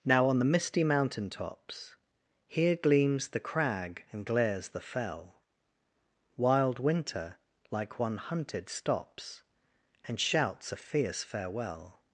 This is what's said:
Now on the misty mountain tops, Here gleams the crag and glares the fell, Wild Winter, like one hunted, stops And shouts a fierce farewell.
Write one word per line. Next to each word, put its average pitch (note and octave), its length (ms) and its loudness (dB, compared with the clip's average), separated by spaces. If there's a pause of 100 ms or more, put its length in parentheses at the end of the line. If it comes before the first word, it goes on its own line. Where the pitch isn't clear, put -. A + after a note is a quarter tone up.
Now B2+ 220 6
on C3 140 4
the B2 80 4
misty E3+ 360 2
mountain C#3 480 0
tops, - 680 -12 (500)
Here E3+ 300 2
gleams C#3+ 540 4
the A#2 100 -4
crag F#2+ 720 -2
and G#2 140 -8
glares A2 440 0
the F2+ 120 -8
fell, F2+ 540 -8 (1000)
Wild B2+ 440 4
Winter, C3 580 -2 (340)
like G#2+ 260 -4
one A2 200 0
hunted, B2 520 -6
stops - 760 -6 (600)
And A#2 140 -6
shouts B2+ 540 0
a G2 40 -8
fierce A#2+ 460 -2
farewell. F#2 800 -8 (120)